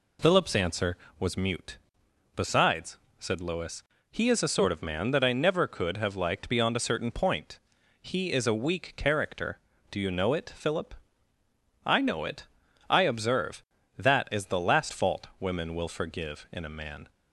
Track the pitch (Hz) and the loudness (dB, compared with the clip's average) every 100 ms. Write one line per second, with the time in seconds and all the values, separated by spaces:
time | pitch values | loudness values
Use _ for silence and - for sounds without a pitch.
0 | _ _ 160 190 - 107 90 - 90 87 | _ _ 6 6 4 0 0 0 -2 -2
1 | - - 92 - 95 90 - - _ _ | -12 -2 -2 0 0 -2 -8 -18 _ _
2 | _ _ _ - 90 147 170 82 82 - | _ _ _ -6 0 2 2 0 -8 -18
3 | _ _ - 92 85 82 82 - _ _ | _ _ -6 -4 -2 -4 -6 -10 _ _
4 | _ - 233 233 156 - 98 85 82 78 | _ -2 2 2 0 2 2 0 -4 -2
5 | 107 143 127 123 170 185 143 - 87 95 | 0 2 2 4 2 2 -4 -2 -4 -2
6 | 107 98 85 101 - 120 113 117 - 117 | -4 0 -2 -2 -2 0 2 0 -2 -2
7 | 117 - 190 92 - - _ _ _ _ | -4 -2 0 0 -6 -20 _ _ _ _
8 | - 185 185 131 117 110 135 180 - - | -8 -6 -2 0 0 0 0 -4 -6 -4
9 | 143 151 113 - 82 - _ _ _ 104 | 0 0 -4 -6 -8 -8 _ _ _ -4
10 | 95 90 101 156 - - 156 151 - - | -2 0 0 0 -4 -4 -2 -2 -8 -16
11 | _ _ _ _ _ _ _ _ - 190 | _ _ _ _ _ _ _ _ 2 2
12 | 269 80 76 - - _ _ _ _ 160 | 2 -2 -4 -6 -18 _ _ _ _ 4
13 | 180 117 110 127 76 - _ _ _ - | 4 2 0 0 -2 -10 _ _ _ 2
14 | 110 139 - 104 95 92 90 151 - - | 4 4 2 -4 -2 0 4 2 2 0
15 | 95 78 - - 92 90 82 82 82 - | 0 0 -8 -6 -4 -2 -4 -4 -4 -4
16 | 85 87 78 73 - 90 78 78 78 73 | -6 -4 -8 -8 -12 -10 -10 -10 -10 -12
17 | 78 _ _ | -16 _ _